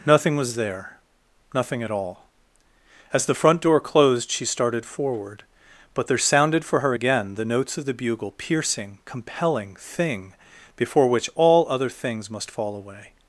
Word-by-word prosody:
Nothing 150 Hz, +1 st, +5 dB
was 130 Hz, -5 st, -2 dB
there. 100 Hz, -5 st, -5 dB, 0.6 s
Nothing 125 Hz, -1 st, -2 dB
at 110 Hz, -, -7 dB
all. 95 Hz, -3 st, -6 dB, 0.8 s
As -, -, +2 dB
the -, -, +1 dB
front 160 Hz, +2 st, +5 dB
door 160 Hz, -3 st, +4 dB
closed 130 Hz, -6 st, +3 dB
she 125 Hz, -, -2 dB
started 120 Hz, -1 st, -1 dB
forward, 110 Hz, -6 st, -6 dB, 0.5 s
but -, -, -3 dB
there -, -, +1 dB
sounded 155 Hz, +3 st, +4 dB
for -, -, 0 dB
her 140 Hz, -3 st, +1 dB
again 120 Hz, -5 st, 0 dB
the 110 Hz, +1 st, -5 dB
notes 125 Hz, +6 st, -2 dB
of 160 Hz, -, -7 dB
the 135 Hz, -, -2 dB
bugle 115 Hz, -5 st, -5 dB
piercing, 110 Hz, -7 st, -3 dB
compelling, 120 Hz, -, -4 dB
thing 115 Hz, -, -5 dB, 0.4 s
before 130 Hz, +3 st, +3 dB
which 120 Hz, -2 st, +1 dB
all 165 Hz, 0 st, +7 dB
other 130 Hz, -1 st, -1 dB
things 110 Hz, -5 st, -7 dB
must 105 Hz, -3 st, -8 dB
fall 105 Hz, -1 st, -6 dB
away. 100 Hz, 0 st, -17 dB
120 Hz, 165 wpm, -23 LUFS, 105-145 Hz, 0.8 s, all